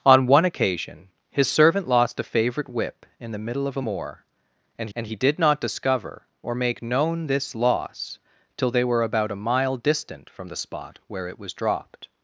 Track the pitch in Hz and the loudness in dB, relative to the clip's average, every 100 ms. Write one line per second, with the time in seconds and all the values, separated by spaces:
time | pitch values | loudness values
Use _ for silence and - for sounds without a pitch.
0 | 139 131 123 139 180 - 104 87 - 78 | 8 6 8 4 4 0 0 0 -8 -14
1 | 92 _ _ - 135 - 156 180 147 123 | -20 _ _ 0 2 6 4 4 2 2
2 | 120 - - 117 117 123 143 120 87 _ | 2 -2 -2 0 0 -2 -4 -4 -4 _
3 | - _ 117 107 107 131 139 135 127 95 | -20 _ -8 -6 -4 -4 -4 -4 -4 -4
4 | 73 - _ _ _ _ _ - 110 117 | -6 -10 _ _ _ _ _ -10 -8 -6
5 | 110 110 131 156 160 139 117 - 135 127 | -8 0 0 4 2 2 -2 -2 0 0
6 | 87 - _ _ - 123 123 117 117 127 | -4 -14 _ _ -6 -2 -2 -2 -2 0
7 | 160 165 156 139 - 110 123 98 73 - | 0 -2 -2 -2 -2 0 2 2 -2 -10
8 | - - _ _ _ - 127 123 123 120 | -14 -14 _ _ _ -2 0 2 2 2
9 | 113 110 107 101 110 127 135 131 143 147 | 2 0 -2 -4 -2 0 0 0 0 0
10 | - 73 - - 90 80 - 80 73 - | -4 -14 -14 -14 -10 -10 -8 -10 -10 -16
11 | _ 98 90 - 98 - 113 87 - - | _ -8 -8 -8 -12 -4 -2 -2 -6 -20
12 | - _ | -20 _